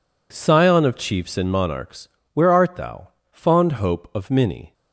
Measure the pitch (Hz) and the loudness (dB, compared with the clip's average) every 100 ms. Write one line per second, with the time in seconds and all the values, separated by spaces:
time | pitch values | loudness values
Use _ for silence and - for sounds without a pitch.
0 | _ _ _ - - 156 180 175 143 117 | _ _ _ -6 2 4 4 4 2 -2
1 | - 95 87 - 92 95 90 67 - - | -6 -6 -4 -4 -2 -2 -2 -6 -12 -18
2 | - _ _ 147 175 180 180 - 123 110 | -20 _ _ 0 2 4 2 -4 -14 -14
3 | - _ _ _ 170 170 175 123 98 87 | -20 _ _ _ 0 2 2 0 -2 -2
4 | - 104 - 131 117 64 - _ _ | -6 -10 -2 0 0 -4 -16 _ _